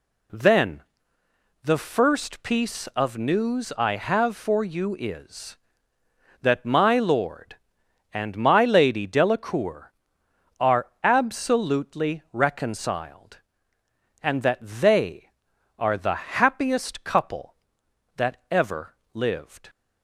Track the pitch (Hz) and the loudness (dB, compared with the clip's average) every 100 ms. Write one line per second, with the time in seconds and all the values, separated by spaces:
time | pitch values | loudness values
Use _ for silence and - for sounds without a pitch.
0 | _ _ _ 110 156 214 107 73 _ _ | _ _ _ 2 4 4 2 -4 _ _
1 | _ _ _ _ _ _ 151 156 - - | _ _ _ _ _ _ -2 -2 -2 2
2 | 269 294 - - - 233 233 - - - | 2 2 -6 -14 -4 -2 -2 -8 -8 -4
3 | 135 117 117 190 226 247 233 - 113 104 | -2 -2 -2 -2 -2 -4 -8 -2 -2 -2
4 | - 196 233 208 - 214 208 165 196 202 | -2 0 0 -4 -2 -2 -2 -4 -6 -6
5 | 117 78 69 - - - _ _ _ _ | -8 -10 -14 -18 -18 -20 _ _ _ _
6 | _ _ _ _ 127 123 120 139 208 247 | _ _ _ _ 0 0 2 2 4 2
7 | 208 135 87 - - - _ _ _ _ | 2 0 0 -10 -20 -20 _ _ _ _
8 | _ 107 107 101 123 190 247 202 139 110 | _ -8 -8 0 4 4 6 4 4 0
9 | 101 131 185 220 - 165 95 76 - _ | -2 0 0 0 -4 -4 -6 -10 -20 _
10 | _ _ _ _ _ _ 131 123 - _ | _ _ _ _ _ _ 2 2 0 _
11 | 196 254 240 - - 240 180 139 139 151 | 2 2 0 -8 -2 0 2 -2 -2 -6
12 | 156 160 _ 117 143 - 123 107 - 87 | -4 -4 _ 0 0 0 -6 -4 -6 -6
13 | 80 71 _ - _ _ _ _ _ _ | -8 -20 _ -20 _ _ _ _ _ _
14 | _ _ 156 139 123 127 107 110 185 214 | _ _ -2 2 0 0 -8 2 4 4
15 | 98 73 _ _ _ _ _ - 110 104 | 0 -10 _ _ _ _ _ -2 -2 0
16 | 101 90 - - 254 269 262 254 - - | -2 -2 -4 2 2 2 -2 -2 -4 -12
17 | - 180 - 78 - _ _ _ _ _ | -2 -2 0 -12 -14 _ _ _ _ _
18 | _ - 123 - _ 180 117 80 80 _ | _ -4 -4 -4 _ 0 0 -4 -10 _
19 | _ 110 120 82 73 - - _ _ _ | _ -4 -2 -2 -8 -20 -20 _ _ _